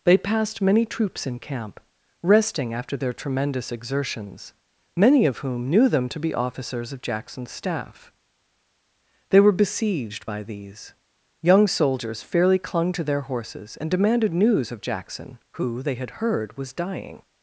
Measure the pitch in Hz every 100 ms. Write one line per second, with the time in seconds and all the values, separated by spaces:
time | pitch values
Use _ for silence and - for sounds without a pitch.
0 | - 190 202 220 214 - 190 214 226 -
1 | 208 - 139 120 - 131 107 - _ _
2 | _ _ 175 214 214 - 120 117 127 135
3 | 131 120 143 135 143 135 - 113 117 139
4 | 139 113 104 - - _ _ _ _ -
5 | 214 294 160 120 139 123 123 180 262 151
6 | 123 151 160 - 123 - - 120 117 131
7 | - 110 - - 123 - 185 160 - -
8 | - _ _ _ _ _ _ _ _ _
9 | _ _ _ 196 202 180 202 - 214 175
10 | 110 104 - 107 104 101 98 101 - _
11 | _ _ _ _ 160 196 208 - 143 131
12 | 113 113 - 175 180 190 - 165 175 175
13 | 147 143 127 123 110 104 104 - 156 180
14 | 202 240 214 170 220 190 117 113 - 98
15 | - - - 117 _ - 127 117 135 123
16 | 127 - 226 147 107 - 131 - 180 160
17 | 80 82 _ _